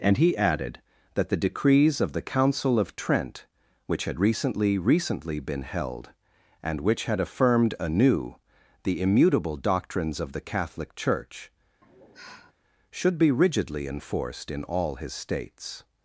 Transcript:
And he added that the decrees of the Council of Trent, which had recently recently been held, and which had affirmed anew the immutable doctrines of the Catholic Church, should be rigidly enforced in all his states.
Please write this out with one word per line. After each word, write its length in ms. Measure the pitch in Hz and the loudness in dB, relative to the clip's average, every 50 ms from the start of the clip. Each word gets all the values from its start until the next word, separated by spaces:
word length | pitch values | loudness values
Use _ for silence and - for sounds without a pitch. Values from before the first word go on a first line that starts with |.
And 160 | - 98 101 | 4 4 4
he 180 | 104 160 180 156 | 4 4 2 2
added 460 | 107 104 90 78 73 69 60 - - _ _ _ _ _ _ _ | 2 2 2 2 0 -4 -8 -8 -12 _ _ _ _ _ _ _
that 160 | 101 92 - | -2 0 0
the 140 | 101 85 92 | 0 0 0
decrees 580 | 92 - - - 139 139 139 147 156 147 - | -2 -2 0 2 4 4 6 4 2 2 0
of 120 | 110 80 69 | -2 -2 -2
the 100 | 85 - | -6 -6
Council 560 | - - 135 131 139 135 - - 135 123 113 | -2 0 2 2 2 0 0 0 0 2 2
of 160 | 98 - _ | 0 -2 _
Trent, 500 | - - - 147 104 71 62 - - - _ _ _ _ _ _ _ _ | -10 -2 0 0 0 0 -4 -10 -16 -20 _ _ _ _ _ _ _ _
which 200 | - 85 80 - | -4 -2 -2 -2
had 140 | 82 67 | -6 0
recently 640 | 71 95 110 113 - - 131 - - 107 101 101 95 | 2 2 2 2 2 -2 -4 0 0 0 2 2 2
recently 640 | 85 107 147 180 170 - 101 71 73 80 78 73 | 4 2 2 2 2 -2 -4 -4 -4 -6 -6 -4
been 220 | 67 - 71 67 | -4 -4 -6 -6
held, 480 | 67 - - 87 73 64 62 60 - - _ _ _ _ _ _ _ _ _ _ | -6 -4 -4 -4 -4 -4 -6 -10 -12 -16 _ _ _ _ _ _ _ _ _ _
and 180 | - 80 80 69 | -6 -4 -4 0
which 240 | 73 101 113 - - | 0 0 0 0 -2
had 140 | - 110 92 | -2 -2 -2
affirmed 560 | 90 - - - 135 123 120 117 117 110 - - | -2 -4 0 2 2 4 6 4 4 2 0 -2
anew 560 | 87 80 78 92 123 139 107 73 64 62 - _ _ _ _ _ _ _ _ _ _ | -4 0 2 4 6 6 4 2 -2 -6 -12 _ _ _ _ _ _ _ _ _ _
the 160 | 98 92 78 | -2 -2 2
immutable 560 | 92 95 98 120 156 180 151 110 78 82 76 | 2 4 6 6 6 6 4 2 0 -2 -6
doctrines 640 | 71 - 104 95 92 - _ - 92 80 80 76 - | -2 0 0 0 0 -2 _ -4 -2 -2 -2 -2 -4
of 120 | 82 69 | -6 -6
the 80 | 67 78 | -6 -10
Catholic 540 | - - - 101 87 85 - - 76 _ _ | -8 -4 -4 -4 -4 -4 -6 -10 -10 _ _
Church, 560 | - - 135 107 67 58 _ - - - - _ _ _ _ _ _ _ _ _ - - - _ - - - - - - _ _ _ _ _ _ _ _ _ | -4 -2 -2 -2 -2 -4 _ -18 -18 -18 -20 _ _ _ _ _ _ _ _ _ -20 -20 -20 _ -20 -20 -20 -20 -20 -20 _ _ _ _ _ _ _ _ _
should 260 | - - - 185 180 151 | -12 0 0 0 2 4
be 140 | 165 151 | 4 4
rigidly 560 | 127 123 170 190 147 110 82 73 76 73 71 67 | 6 4 2 2 2 0 -2 -2 -4 -6 -4 -4
enforced 640 | 71 71 - - - 82 65 62 64 - - - | -6 -8 -6 -4 -4 -4 -4 -4 -8 -10 -8 -8
in 120 | 73 71 - | -6 -6 -6
all 320 | - 85 92 87 78 69 | -4 -4 -2 -2 -2 -4
his 160 | 65 78 67 | -6 -8 -10
states. 720 | - - - - 92 69 57 - _ _ - - - - _ _ _ _ | -10 -12 -6 -4 -4 -4 -4 -8 _ _ -16 -14 -14 -16 _ _ _ _